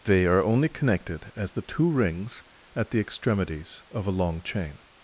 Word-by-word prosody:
They 95 Hz, -3 st, +5 dB
are 90 Hz, +2 st, +6 dB
only 125 Hz, +10 st, +4 dB
connected 95 Hz, -, -1 dB
as -, -, -4 dB
the -, -, -4 dB
two 165 Hz, +3 st, +2 dB
rings 110 Hz, -, 0 dB, 0.3 s
at -, -, -2 dB
the 115 Hz, -, +2 dB
extremities 95 Hz, -8 st, -2 dB
of 100 Hz, -, -4 dB
a 100 Hz, -, +1 dB
long 85 Hz, -3 st, 0 dB
chain. 85 Hz, -, -4 dB
95 Hz, 180 wpm, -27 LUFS, 85-115 Hz, 0.3 s, are